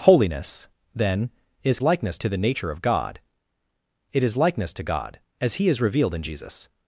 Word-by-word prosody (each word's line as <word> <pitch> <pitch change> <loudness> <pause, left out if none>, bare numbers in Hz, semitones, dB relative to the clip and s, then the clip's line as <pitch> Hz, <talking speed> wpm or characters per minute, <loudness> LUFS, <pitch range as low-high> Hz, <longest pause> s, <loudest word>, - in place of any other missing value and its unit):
Holiness, 130 - +6 0.3
then, 110 +1 0 0.3
is 130 -2 +3
likeness 130 - +2
to 110 - -2
the 100 - -2
nature 100 - 0
of 80 - -13
God. - - 0 0.9
It 135 -2 +2
is 125 0 +1
likeness 155 - +2
to - - -8
God, - - -5 0.2
as 125 -2 +3
He 195 0 +2
is 135 -8 +2
revealed 115 - +2
in 80 - -5
Jesus. 80 -2 -6
115 Hz, 175 wpm, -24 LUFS, 95-140 Hz, 0.9 s, Holiness